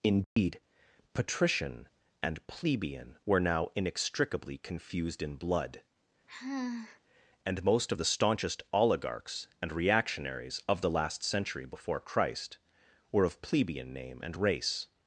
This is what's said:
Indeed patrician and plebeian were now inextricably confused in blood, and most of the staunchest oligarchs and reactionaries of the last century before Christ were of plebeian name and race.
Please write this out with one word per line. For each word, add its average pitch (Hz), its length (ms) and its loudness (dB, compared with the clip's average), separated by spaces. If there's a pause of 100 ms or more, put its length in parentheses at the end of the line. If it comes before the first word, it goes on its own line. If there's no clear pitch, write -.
Indeed 98 560 4 (540)
patrician - 760 0 (360)
and 80 240 -2
plebeian 92 760 -2
were 98 160 6
now 85 340 2
inextricably - 840 -2
confused 85 640 -4
in 73 140 -4
blood, 78 480 -2 (1600)
and 90 160 -2
most 107 300 2
of - 80 0
the 82 80 -2
staunchest - 680 2
oligarchs 76 760 0 (140)
and 80 120 -4
reactionaries 78 960 0
of 95 100 2
the 90 120 0
last 78 300 0
century 98 440 -4
before 71 340 -4
Christ - 600 -2 (520)
were 98 140 6
of - 160 -2
plebeian 73 500 0
name 64 320 -10
and 82 140 -6
race. 90 500 0 (220)